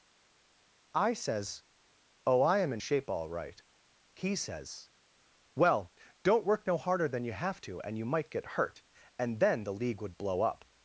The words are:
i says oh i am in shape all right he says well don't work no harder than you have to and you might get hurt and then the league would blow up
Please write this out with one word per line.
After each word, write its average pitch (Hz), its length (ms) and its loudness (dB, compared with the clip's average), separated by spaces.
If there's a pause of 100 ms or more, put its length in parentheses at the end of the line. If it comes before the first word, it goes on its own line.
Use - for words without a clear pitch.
(920)
i 202 200 2
says 107 500 -4 (600)
oh 127 160 6
i 175 180 4
am 151 140 0
in 107 60 -4
shape 139 320 -2
all 82 200 -4
right 82 320 -8 (540)
he 196 200 -2
says 80 560 -8 (640)
well 135 360 2 (320)
don't 208 220 4
work 208 220 0
no 175 100 2
harder 175 320 0
than 120 160 -2
you 117 80 -4
have 165 300 -4
to 90 180 -10
and 110 160 -6
you 110 80 -4
might 147 240 -2
get - 160 -4
hurt - 380 -4 (360)
and 117 200 -2
then 147 260 2
the 98 100 -4
league 110 280 -2
would 92 160 -8
blow 95 240 0
up - 240 0 (200)